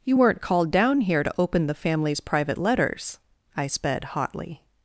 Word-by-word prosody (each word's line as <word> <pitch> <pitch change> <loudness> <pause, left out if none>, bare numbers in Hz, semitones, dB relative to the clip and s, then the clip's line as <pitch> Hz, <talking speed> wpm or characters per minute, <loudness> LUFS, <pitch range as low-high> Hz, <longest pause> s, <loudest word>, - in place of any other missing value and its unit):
"You 260 -1 +2
weren't 245 -4 +5
called 175 -3 +1
down 260 +9 +4
here 170 -9 +1
to 140 - -3
open 180 -2 +1
the 150 - -2
family's 155 -2 -1
private 150 -2 -1
letters," 225 +9 -1 0.4
I 145 -2 -2
sped 140 - -3
hotly. - - -7
170 Hz, 175 wpm, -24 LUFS, 150-215 Hz, 0.4 s, weren't